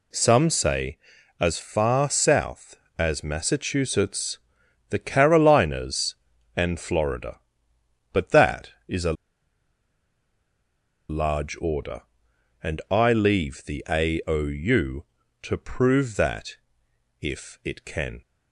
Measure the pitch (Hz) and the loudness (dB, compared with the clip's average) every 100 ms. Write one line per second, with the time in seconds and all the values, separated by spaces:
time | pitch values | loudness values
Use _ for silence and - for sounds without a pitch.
0 | _ - - 117 160 - 76 67 67 - | _ 0 4 6 4 2 0 -2 -4 -8
1 | _ - _ _ 85 - - - 113 127 | _ -20 _ _ 0 0 -4 0 2 2
2 | 143 - - 139 65 - - - _ - | 0 0 2 2 0 -12 -20 -20 _ -2
3 | 82 73 78 76 - - - 139 131 - | -2 -2 -4 -4 -2 -4 -2 -4 0 0
4 | 98 - - - _ _ _ _ _ 104 | -2 -4 -8 -10 _ _ _ _ _ -8
5 | - 139 147 165 151 147 80 65 65 - | -2 2 4 6 6 6 4 -2 -6 -6
6 | - - _ _ _ - 87 85 - 85 | -6 -10 _ _ _ -2 -2 -2 -2 0
7 | 73 64 58 - _ _ _ _ _ _ | 0 -4 -10 -14 _ _ _ _ _ _
8 | _ 98 - 151 87 65 - _ - 92 | _ -4 4 4 4 0 -14 _ -8 -4
9 | 85 78 _ _ _ _ _ _ _ _ | -2 -4 _ _ _ _ _ _ _ _
10 | _ _ _ _ _ _ _ _ _ _ | _ _ _ _ _ _ _ _ _ _
11 | - 78 76 73 76 - 82 73 62 58 | -8 -2 0 -2 -4 -6 -4 -4 -6 -14
12 | _ _ _ _ _ _ 82 78 - 101 | _ _ _ _ _ _ -8 -8 0 2
13 | 117 117 104 104 71 - - 73 - 80 | 4 4 4 4 0 -8 -10 -10 -2 0
14 | 82 80 - 78 73 71 90 127 67 67 | 0 0 -2 -2 -2 -4 0 0 0 -8
15 | - _ _ _ - 92 - - 127 135 | -14 _ _ _ -8 -8 -8 0 2 2
16 | 131 101 76 53 - - _ _ _ _ | 0 0 0 -2 -12 -20 _ _ _ _
17 | _ _ 78 64 - - - - - - | _ _ -8 -8 -12 -10 -10 -10 -10 -8
18 | 65 60 _ _ _ | -6 -10 _ _ _